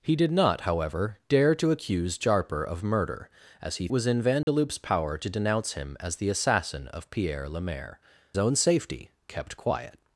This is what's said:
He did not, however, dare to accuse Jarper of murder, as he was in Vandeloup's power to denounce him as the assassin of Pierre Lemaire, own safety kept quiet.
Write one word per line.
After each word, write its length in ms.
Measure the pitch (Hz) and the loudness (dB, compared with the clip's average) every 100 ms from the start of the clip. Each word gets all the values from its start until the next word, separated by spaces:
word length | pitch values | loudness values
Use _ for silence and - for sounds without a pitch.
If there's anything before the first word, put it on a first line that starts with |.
He 140 | - | 0
did 160 | 156 165 | 2 4
not, 300 | 175 156 - | 4 2 2
however, 580 | - 85 78 82 107 - _ | 0 0 0 -2 -4 -6 _
dare 240 | 139 143 | 6 6
to 140 | 160 160 | 4 2
accuse 480 | 156 - 90 90 82 | 0 0 0 0 0
Jarper 460 | 113 101 - 76 | 4 4 2 -4
of 180 | 76 85 | -4 -4
murder, 480 | 104 107 82 - - - - - | 0 0 0 -4 -10 -20 -20 -12
as 160 | - - | -8 -4
he 100 | 90 | -2
was 160 | 127 117 | 0 2
in 160 | 120 | 2
Vandeloup's 560 | 117 139 151 147 143 - | 2 2 2 0 0 -4
power 400 | - 92 78 78 | -2 0 0 -4
to 100 | 104 | -4
denounce 440 | 101 104 110 - | -2 0 0 -2
him 240 | - 69 69 | -8 -10 -8
as 180 | 87 - | -8 -2
the 120 | 101 | -2
assassin 580 | 98 - 110 - 71 67 | 0 2 2 0 -10 -10
of 220 | 85 - | -12 -8
Pierre 380 | - 87 71 71 | -4 -2 -4 -6
Lemaire, 500 | 82 90 71 69 - _ _ _ 98 | -6 -6 -6 -10 -16 _ _ _ -2
own 200 | 107 139 | 0 2
safety 540 | - 170 - 67 - _ - | 2 2 -2 -12 -12 _ -12
kept 280 | - - - | -12 -10 -6
quiet. 420 | - - - - _ | -4 -4 -6 -18 _